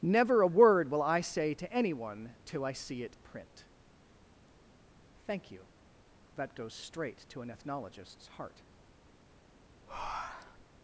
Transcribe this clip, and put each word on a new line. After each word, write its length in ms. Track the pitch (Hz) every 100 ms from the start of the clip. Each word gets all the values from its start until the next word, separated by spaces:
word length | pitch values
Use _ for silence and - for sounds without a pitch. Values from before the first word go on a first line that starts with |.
Never 400 | 165 214 240 240
a 60 | 180
word 420 | 170 233 190 143
will 140 | 147
I 180 | 147 170
say 320 | 170 180 156
to 180 | 147 170
anyone 640 | 240 220 139 110 104 113 117
till 220 | - 156
I 60 | 135
see 320 | 135 - 127
it 140 | 117 -
print." 480 | - 113 - - - - - - - - - - - - - - - - - -
"Thank 360 | - 202 -
you. 160 | 92 95 - - - - - -
That 180 | - 135
goes 200 | - 113
straight 460 | - - 165 143 - -
to 120 | 139
an 80 | 120
ethnologist's 760 | 113 147 139 98 101 90 - -
heart. 380 | - 131 - - - - - - - - - - - - - - - - - - - - - - -